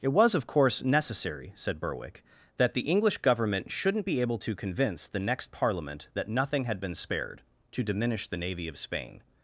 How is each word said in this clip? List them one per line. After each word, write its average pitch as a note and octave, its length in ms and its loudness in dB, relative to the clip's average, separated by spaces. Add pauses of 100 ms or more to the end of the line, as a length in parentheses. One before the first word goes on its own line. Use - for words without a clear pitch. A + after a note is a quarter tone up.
"It C3 80 2
was, G#3+ 240 6
of D#3+ 140 0
course, C3+ 360 4
necessary," G2 720 0
said E2 240 -4
Berwick, C2+ 440 -6 (340)
"that B2 160 4
the B2+ 80 0
English G3 360 2
government A2 540 2
shouldn't G3 360 0
be C#3 160 0
able A#2+ 160 0
to G#2+ 180 -4
convince G2 520 -2
the G2 120 -4
next A2+ 340 -2
Parliament E2 640 -2
that G2 160 -4
nothing C3 360 0
had G#2+ 160 -4
been F2+ 140 -4
spared C2+ 480 -6 (280)
to - 120 -2
diminish G#2+ 440 0
the F2+ 100 -6
navy F2 300 -4
of D2+ 100 -8
Spain." A#1 460 -8 (200)